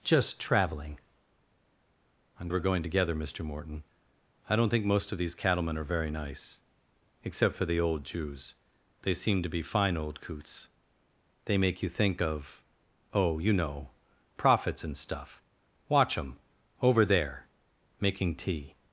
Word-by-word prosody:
"Just -, -, +4 dB
traveling. 75 Hz, -1 st, +1 dB, 1.4 s
I'm 90 Hz, -, -7 dB
we're 90 Hz, -, +1 dB
going 95 Hz, -1 st, +1 dB
together, 85 Hz, 0 st, +1 dB
Mister 80 Hz, +1 st, -5 dB
Morton. 75 Hz, 0 st, -8 dB, 0.6 s
I 105 Hz, -, +2 dB
don't 115 Hz, 0 st, +4 dB
think 115 Hz, -2 st, +2 dB
most 100 Hz, 0 st, +2 dB
of 105 Hz, -, -3 dB
these 85 Hz, -1 st, -3 dB
cattlemen 85 Hz, -3 st, +1 dB
are 80 Hz, +2 st, -3 dB
very 80 Hz, -2 st, -1 dB
nice. 75 Hz, -3 st, -8 dB, 0.7 s
Except -, -, +1 dB
for -, -, -1 dB
the 85 Hz, 0 st, +1 dB
old 80 Hz, -4 st, 0 dB
Jews. 70 Hz, -2 st, -7 dB, 0.5 s
They 95 Hz, -, +1 dB
seem 95 Hz, +2 st, +1 dB
to 90 Hz, -, -3 dB
be 85 Hz, 0 st, -3 dB
fine 100 Hz, -2 st, +2 dB
old 75 Hz, -1 st, -6 dB
coots. 75 Hz, -3 st, -9 dB, 0.8 s
They 100 Hz, -, +3 dB
make 95 Hz, -1 st, +2 dB
you 95 Hz, -, -1 dB
think 90 Hz, 0 st, +1 dB
of, 75 Hz, -4 st, -4 dB, 0.5 s
oh, 85 Hz, -5 st, +2 dB
you 105 Hz, +6 st, +3 dB
know, 70 Hz, -7 st, -2 dB, 0.5 s
prophets -, -, +4 dB
and 75 Hz, -4 st, -5 dB
stuff. -, -, -7 dB, 0.5 s
Watch -, -, +5 dB
'em, 70 Hz, 0 st, -6 dB, 0.4 s
over 125 Hz, -3 st, +7 dB
there, 90 Hz, -9 st, +1 dB, 0.5 s
making 95 Hz, -3 st, +1 dB
tea. 80 Hz, -7 st, -5 dB
85 Hz, 150 wpm, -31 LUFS, 75-95 Hz, 1.4 s, over